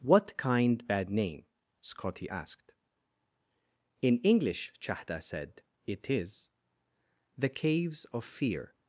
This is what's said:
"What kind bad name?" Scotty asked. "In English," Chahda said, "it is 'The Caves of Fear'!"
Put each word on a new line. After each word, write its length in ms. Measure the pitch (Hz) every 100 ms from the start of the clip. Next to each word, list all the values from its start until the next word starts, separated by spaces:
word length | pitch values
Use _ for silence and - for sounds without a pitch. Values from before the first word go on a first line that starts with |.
"What 340 | 123 196 202
kind 520 | - 139 120 120 117 -
bad 220 | 101 95
name?" 360 | 104 95 71 _ _ _ _
Scotty 480 | - - 113 - 127
asked. 460 | 90 - - _ _ _ _ _ _ _ _ _ _ _ _ _ _
"In 180 | 131 120
English," 540 | 190 226 123 - - _
Chahda 440 | - 98 - 82
said, 420 | - 82 73 - _ _ -
"it 240 | 98 -
is 380 | 131 90 - - _ _ _ _ _ _ _ _ -
'The 120 | 131
Caves 560 | - 156 160 170 151 -
of 120 | 117
Fear'!" 500 | - - 131 78 62 _